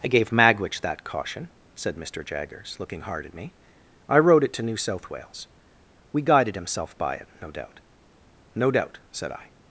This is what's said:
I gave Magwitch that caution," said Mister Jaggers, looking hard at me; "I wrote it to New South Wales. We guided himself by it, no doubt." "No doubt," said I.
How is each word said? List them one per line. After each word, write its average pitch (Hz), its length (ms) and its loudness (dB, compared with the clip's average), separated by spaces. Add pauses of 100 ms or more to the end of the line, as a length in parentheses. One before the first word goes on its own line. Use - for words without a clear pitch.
I 139 40 -4
gave 117 240 4
Magwitch 113 500 4
that 82 220 -4
caution," 117 480 -8 (240)
said - 200 -4
Mister 80 280 -10
Jaggers, 73 560 -10
looking 90 220 -10
hard 76 260 -8
at - 80 -18
me; - 180 -12 (560)
"I 143 80 6
wrote 156 260 8
it 131 100 -2
to 120 100 -6
New 113 140 -4
South - 340 -6
Wales. - 340 -14 (680)
We 147 120 -2
guided 127 320 4
himself 87 420 -8
by 67 180 -2
it, - 120 -16 (120)
no 78 120 -14
doubt." - 300 -12 (760)
"No 127 160 2
doubt," 117 260 0 (140)
said - 200 -8
I. - 200 -14 (180)